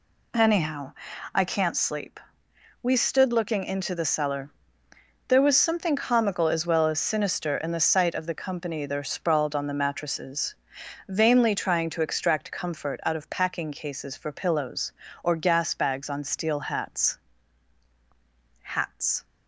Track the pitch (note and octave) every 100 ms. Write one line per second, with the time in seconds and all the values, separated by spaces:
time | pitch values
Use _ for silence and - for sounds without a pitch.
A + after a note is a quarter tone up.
0 | _ _ _ A#3 A3 G3+ D#3 D3+ C3+ -
1 | - - - - F#3 - F3+ D3+ - D3
2 | - - - _ _ _ - _ B3 B3+
3 | - C4+ C4 A3+ A3 G#3 F#3 F#3+ F#3 E3+
4 | D#3 - C#3+ C#3 C#3 _ _ _ _ -
5 | _ _ - B3+ C#4+ C4+ - E4+ F4 C#4
6 | - A#3+ A3 F#3 E3 E3 E3+ E3 D#3 D#3
7 | - G#3+ G3+ - D#3 C#3+ E3 E3+ - F#3+
8 | F3+ D#3+ D#3+ D#3+ - F3+ F3 D#3+ C#3+ C#3+
9 | C#3+ - - D#3 D3+ C#3+ C#3+ C#3+ C#3+ C#3
10 | D3 - C3+ C#3+ - - _ - - -
11 | - F#3+ A3 B3 A#3 G3+ - E3+ E3 E3
12 | D#3+ - F3 D#3 - - F3 D#3+ C#3+ B2+
13 | E3 D#3+ - - F#3 - D#3 C#3+ D3 C#3
14 | C#3+ - D3+ - F#3 D#3 C3 - - _
15 | - - - E3 F3 E3+ D#3+ - C#3+ C3+
16 | C#3 C#3+ D3 - D#3+ D3 - C#3 A2 -
17 | - - _ _ _ _ _ _ _ _
18 | _ _ _ _ _ _ - D#3 - _
19 | - - _ _